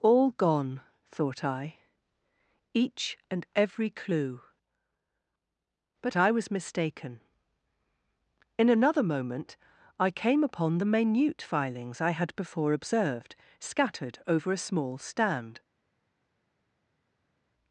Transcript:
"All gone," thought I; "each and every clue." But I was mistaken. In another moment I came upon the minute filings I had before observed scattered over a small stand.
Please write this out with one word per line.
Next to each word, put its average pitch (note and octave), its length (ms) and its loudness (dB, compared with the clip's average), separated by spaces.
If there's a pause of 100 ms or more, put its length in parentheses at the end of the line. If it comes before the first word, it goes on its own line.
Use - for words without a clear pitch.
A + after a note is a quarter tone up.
"All B3 280 6
gone," C#3+ 500 0 (240)
thought - 380 -4
I; C#3 340 -6 (960)
"each - 460 -2 (100)
and F3+ 160 -4 (100)
every G#3 360 0
clue." C#3 500 -4 (1600)
But - 160 -2
I F#3 140 4
was A#3 180 -2
mistaken. D#3+ 720 -4 (1400)
In A3+ 120 6
another B3+ 340 4
moment C3+ 540 -4 (420)
I F#3 100 2
came C4 340 2
upon E3 360 0
the G3+ 100 0
minute A3+ 540 2
filings B2 600 -4
I E3 100 2
had E3 260 -2
before D#3 360 -2
observed D3+ 600 -2 (240)
scattered - 680 -4
over F3 280 0
a F#3 140 -6
small C3+ 320 -4
stand. C3 600 -4 (2250)